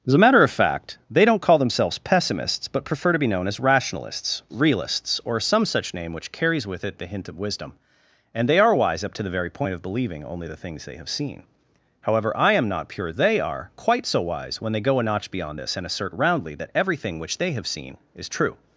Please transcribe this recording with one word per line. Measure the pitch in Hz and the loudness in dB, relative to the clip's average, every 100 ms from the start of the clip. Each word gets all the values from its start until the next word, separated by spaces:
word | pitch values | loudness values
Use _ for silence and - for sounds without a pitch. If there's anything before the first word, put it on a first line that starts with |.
| - | 6
As | |
a | 139 | 8
matter | 226 262 | 8 8
of | 143 | 6
fact, | - 92 71 - - _ | 4 2 2 -6 -20 _
they | 123 | 4
don't | 214 214 | 6 4
call | - 156 | 6 6
themselves | 123 - 92 - | 4 2 0 -2
pessimists, | - 185 - 92 58 - - | 2 2 2 -4 -4 -6 -4
but | 135 | -6
prefer | - 151 180 | -4 -2 0
to | 165 | 2
be | 131 | 2
known | 95 92 | 0 -2
as | 104 | 0
rationalists, | 131 135 - 78 55 - - - _ | 2 4 2 -8 -8 -8 -6 -8 _
realists, | 95 156 104 67 - - - | 0 2 2 -2 -6 -4 -6
or | - 117 | -2 -4
some | - 220 | 0 0
such | 220 117 - | 2 -2 -4
name | 90 85 | -8 -6
which | 82 - | -8 -10
carries | - 165 165 | -2 -2 -2
with | 101 90 | -4 -6
it | 101 - | -8 -8
the | |
hint | 90 101 - | -8 -8 -8
of | 80 | -6
wisdom. | 104 - 71 - _ _ _ _ _ | -6 -6 -10 -16 _ _ _ _ _
And | 113 123 | -2 4
they | 165 | 6
are | 226 | 6
wise | 175 98 85 | 6 2 2
up | 98 | -4
to | - | -4
the | 98 | -2
very | 90 87 | -2 -4
point | - 98 | -4 -4
of | 90 | -4
believing | 95 110 120 78 | -4 -4 -4 -6
only | 67 87 82 | -10 -8 -8
the | 78 | -10
things | 90 76 73 | -10 -10 -12
they | 67 | -12
have | 76 | -8
seen. | - 143 - - _ _ _ _ _ | -6 -6 -8 -20 _ _ _ _ _
However, | - 110 107 | 0 0 0
I | - 170 | 2 4
am | 208 113 | 4 2
not | 87 73 | -2 -6
pure | - 87 | -6 -6
they | 87 190 214 | 0 2 2
are | 80 67 - - | -2 -6 -10 -4
quite | - 247 - | 0 0 0
so | 123 | -2
wise | 85 78 65 - | 0 -4 -6 -6
when | 110 | -2
they | 110 | 0
go | 117 131 | 2 2
a | |
notch | 110 104 - | 2 0 -4
beyond | 92 78 73 | -6 -6 -6
this | 65 101 | -6 -6
and | |
assert | 85 - 98 | -6 -6 -6
roundly | 92 156 170 80 | -2 0 0 -4
that | 73 - - | -10 -4 -2
everything | 190 156 104 82 | 0 -2 -4 -6
which | 80 - | -8 -4
they | 180 | -4
have | 127 95 | -4 -6
seen | - 65 - _ | -8 -10 -18 _
is | - - | -16 -12
true. | - 135 78 _ | -2 -2 -2 _